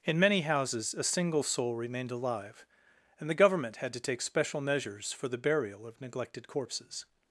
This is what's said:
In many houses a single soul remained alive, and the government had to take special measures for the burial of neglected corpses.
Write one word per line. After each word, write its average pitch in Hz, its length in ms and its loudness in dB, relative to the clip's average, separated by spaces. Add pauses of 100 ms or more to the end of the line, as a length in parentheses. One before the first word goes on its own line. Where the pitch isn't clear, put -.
In 160 160 2
many 196 220 6
houses 135 540 0
a 147 80 -4
single 160 400 2
soul 120 320 0
remained 120 340 -4
alive, 120 560 -4 (540)
and 156 100 -6
the 160 60 0
government 165 420 4
had 127 160 -6
to 123 60 -8
take 120 220 -2
special - 380 0
measures 135 520 -2
for - 160 -8
the 123 100 -2
burial 123 480 0
of 113 160 -14
neglected 123 460 -8
corpses. - 580 -6 (240)